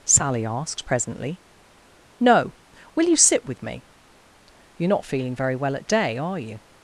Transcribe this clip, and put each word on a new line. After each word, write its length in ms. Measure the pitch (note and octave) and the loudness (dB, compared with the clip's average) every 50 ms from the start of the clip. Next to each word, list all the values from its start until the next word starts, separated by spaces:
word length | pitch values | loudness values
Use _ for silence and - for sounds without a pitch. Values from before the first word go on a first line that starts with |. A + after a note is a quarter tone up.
| _ | _
Sally 420 | - - - D3 C#3 B2+ A#2 A2 | 2 2 2 2 0 -2 -2 -2
asked 400 | A2 A2+ B2+ D#3 - - - - | -4 -4 -6 -6 -8 -10 -12 -4
presently. 580 | - C3+ A#2+ - - - - - C3+ F3 - _ _ - - - _ - - _ - - - _ _ - _ | -2 -2 -2 -2 -4 -8 -8 -8 -8 -8 -10 _ _ -20 -20 -20 _ -20 -20 _ -20 -20 -20 _ _ -4 _
"No; 340 | A#3+ B3 A#3 F3 B2+ - - - _ _ - - - - _ | 4 6 6 6 4 0 -8 -16 _ _ -20 -20 -20 -6 _
will 100 | D#4 E4 | 0 4
you 80 | F4 E4 | 4 6
sit 300 | - - - E4 - - | 6 6 4 4 2 -2
with 160 | - B2 - - | -6 -10 -8 -8
me?" 200 | B2+ B2 B2 - - - - _ _ - _ _ _ _ _ _ - - - - _ _ | -10 -10 -10 -14 -20 -20 -20 _ _ -20 _ _ _ _ _ _ -20 -20 -20 -20 _ _
"You're 120 | - E3+ F3+ | -4 0 0
not 160 | G3+ - - | 0 0 0
feeling 300 | - - C3 B2+ B2+ B2+ | -4 -4 -4 -2 -4 -4
very 200 | B2 C3 C3 C3 | -2 -2 -2 -2
well 200 | B2+ C#3+ C#3 C3+ | -2 -2 -4 -4
at 120 | - - | -4 -2
day, 300 | - G#3+ A3 G3+ C3 A2+ | 0 0 2 2 0 -2
are 220 | B2 D3 F3+ G3 E3 | -4 -4 -6 -6 -6
you?" 200 | A2+ A2 G#2+ A2+ _ _ - - | -8 -10 -12 -14 _ _ -20 -20